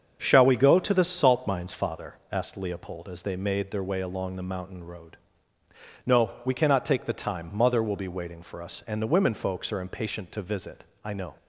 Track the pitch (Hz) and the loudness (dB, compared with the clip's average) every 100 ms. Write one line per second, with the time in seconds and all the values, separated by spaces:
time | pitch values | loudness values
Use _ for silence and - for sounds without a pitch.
0 | _ _ - 139 127 120 135 180 - 185 | _ _ 6 8 8 6 6 6 4 0
1 | 175 - 139 123 - 90 87 - 90 82 | 0 4 4 4 0 -4 -4 -4 -4 -4
2 | 80 - _ 101 - - 92 87 - 85 | -12 -16 _ -6 -4 -6 -6 -6 -8 -12
3 | 90 87 104 92 101 98 98 104 95 95 | -10 -6 -4 -2 0 -2 -2 -4 -2 -4
4 | 92 92 92 92 92 92 85 90 85 87 | -4 -4 -6 -6 -6 -6 -8 -12 -12 -14
5 | 82 - _ _ _ _ _ - - - | -16 -20 _ _ _ _ _ -20 -20 -10
6 | - 123 110 - 127 127 151 135 - 127 | 2 4 4 -2 -4 2 4 4 4 0
7 | - - - 90 85 101 123 117 110 95 | 0 -4 -4 -4 -6 2 4 4 0 -2
8 | 95 90 87 85 85 87 85 - - 107 | -4 -4 -8 -10 -12 -12 -10 -10 -6 -2
9 | 110 170 165 107 101 92 - 101 92 - | 2 2 2 0 -4 -4 -4 -6 -6 -6
10 | 110 - 90 110 92 101 87 - - _ | -6 -6 -8 -8 -4 -6 -6 -14 -20 _
11 | 107 101 87 - | -8 -6 -8 -10